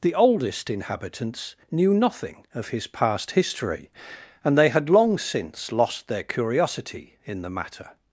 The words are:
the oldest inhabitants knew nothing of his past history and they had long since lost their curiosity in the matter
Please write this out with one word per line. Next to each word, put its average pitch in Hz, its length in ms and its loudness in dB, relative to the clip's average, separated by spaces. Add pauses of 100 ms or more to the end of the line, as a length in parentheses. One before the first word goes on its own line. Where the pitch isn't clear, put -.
the 170 140 4
oldest 185 540 4
inhabitants - 840 -6 (140)
knew 180 240 2
nothing - 520 -2 (100)
of 117 140 -6
his 117 180 -4
past 110 440 0
history 85 600 -2 (520)
and 143 140 4
they 151 120 6
had 147 200 0
long 214 280 6
since - 540 -6
lost 113 360 0
their 101 160 -4
curiosity 117 1000 -4
in 98 160 -8
the 87 80 -8
matter - 420 -10 (220)